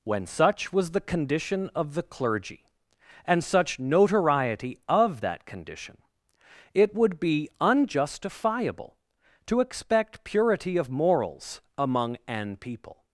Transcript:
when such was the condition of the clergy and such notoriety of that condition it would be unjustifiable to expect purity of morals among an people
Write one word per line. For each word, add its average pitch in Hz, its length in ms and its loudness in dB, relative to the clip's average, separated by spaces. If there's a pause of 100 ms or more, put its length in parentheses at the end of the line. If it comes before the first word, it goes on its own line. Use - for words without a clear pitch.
when 104 220 -2
such - 480 0
was 180 180 0
the 196 100 -2
condition 165 720 -2
of 151 180 -4
the 170 100 -4
clergy - 640 -4 (600)
and 175 180 2
such - 360 0
notoriety 143 1080 2
of 185 340 2
that 90 260 -4
condition - 520 -14 (760)
it 208 200 4
would 202 260 2
be 151 300 0 (100)
unjustifiable 202 1400 0 (500)
to 240 140 2
expect - 640 -2
purity 208 520 0
of 147 140 0
morals 131 680 0 (160)
among 123 400 0 (100)
an 104 300 -6
people - 580 -14